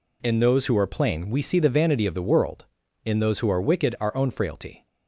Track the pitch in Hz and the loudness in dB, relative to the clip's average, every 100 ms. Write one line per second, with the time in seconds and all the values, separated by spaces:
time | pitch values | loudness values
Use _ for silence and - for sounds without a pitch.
0 | _ _ 120 113 120 131 - 110 98 - | _ _ -2 2 4 2 2 0 0 0
1 | 135 80 92 131 - 185 151 131 165 135 | -2 -2 -2 -4 0 2 2 2 2 0
2 | 101 87 90 156 90 - - _ _ _ | 0 -2 0 0 0 -6 -20 _ _ _
3 | 110 107 110 107 110 90 107 175 131 - | -4 0 0 0 0 0 0 0 -2 -2
4 | 107 98 123 - 92 - - - _ _ | -4 -2 -4 -2 -6 -4 -14 -14 _ _